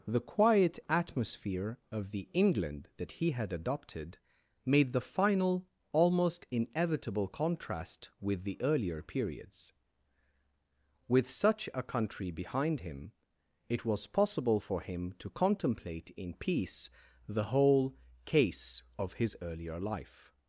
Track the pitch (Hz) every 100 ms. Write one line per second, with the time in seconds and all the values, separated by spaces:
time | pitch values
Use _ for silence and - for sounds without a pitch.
0 | - 117 - - 220 214 175 - - 165
1 | 165 131 110 - 104 92 104 120 _ 110
2 | 98 101 - 170 202 127 78 73 - -
3 | 90 - 165 120 101 85 87 147 - -
4 | 82 - _ _ _ _ - 143 135 123
5 | - - 202 196 185 180 - _ _ 151
6 | 175 180 175 - - 120 117 156 175 151
7 | - 104 98 - 160 170 - 85 87 -
8 | - _ 101 95 98 - 135 151 92 80
9 | - 135 104 64 - - - _ _ _
10 | _ _ _ _ _ _ _ _ _ _
11 | - 127 120 - 214 214 - 131 - 127
12 | 107 - 92 85 90 131 156 147 87 69
13 | 73 _ _ _ _ _ _ 120 113 104
14 | - - 202 - 120 107 - 92 - 90
15 | 90 - 107 - 190 202 147 110 90 82
16 | - - 90 - - 165 92 - - -
17 | - _ - 107 104 135 139 139 135 -
18 | - - - 160 107 - - - - -
19 | 98 - 113 - 85 82 82 82 101 98
20 | - - - _